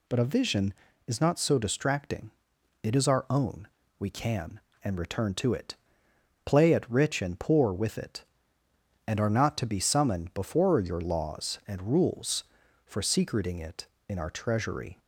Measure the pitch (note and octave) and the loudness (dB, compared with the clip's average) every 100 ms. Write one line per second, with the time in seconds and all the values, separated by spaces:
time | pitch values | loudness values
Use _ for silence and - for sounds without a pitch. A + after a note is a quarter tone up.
0 | _ A#2+ A#2+ A#3+ B3 G#2 G2 - _ _ | _ 2 2 2 2 0 0 -4 _ _
1 | - A#2 D#3+ F3 - C#3 G#2+ - C3+ C#3+ | -8 0 0 0 2 2 2 -2 -2 -2
2 | - - A2 _ _ _ _ _ A2 C3 | -4 -8 -8 _ _ _ _ _ 0 2
3 | C3+ C3 - C#3+ B2 E2 G2 _ _ _ | 4 2 2 0 0 -4 -16 _ _ _
4 | G2+ - A#2 A2 D#2+ G#2 _ _ G2+ F#2 | -8 -4 -4 -4 -6 -14 _ _ -6 -4
5 | E2 - A2 F#2 B2+ F2+ - - _ _ | -4 -2 -2 0 -2 -2 -6 -18 _ _
6 | _ _ _ _ - C#3+ E3 B2 - A#2+ | _ _ _ _ 2 6 6 4 2 2
7 | D3+ - F#2 F2+ - D#3 A#2 F2+ A2 - | 2 0 -4 -4 2 4 4 2 -4 -4
8 | D#2+ - _ _ _ _ _ _ _ _ | -12 -16 _ _ _ _ _ _ _ _
9 | - G#2+ G#2+ G#2+ D3 - A#2 G2+ - D3 | -4 0 2 4 2 0 -4 -2 0 2
10 | C#3+ F2+ E2+ - F#2 D3+ F#3+ D3 F2 E2+ | 2 0 -4 -6 -2 0 4 2 0 -4
11 | E2+ E2 D#2 - - - - F#2+ G2 D#3 | -2 -2 -4 -6 -8 -10 -10 -8 0 2
12 | D3 - - - - _ _ _ _ G#2+ | 2 -2 -6 -6 -8 _ _ _ _ -4
13 | - - F#3 A2+ F2+ F2 D#2+ - - _ | 0 0 0 0 -2 -6 -8 -12 -18 _
14 | - F#2+ E2+ - - A2+ G2 C#2+ A#1+ - | -8 -6 -4 -6 -2 -2 -2 -6 -8 -14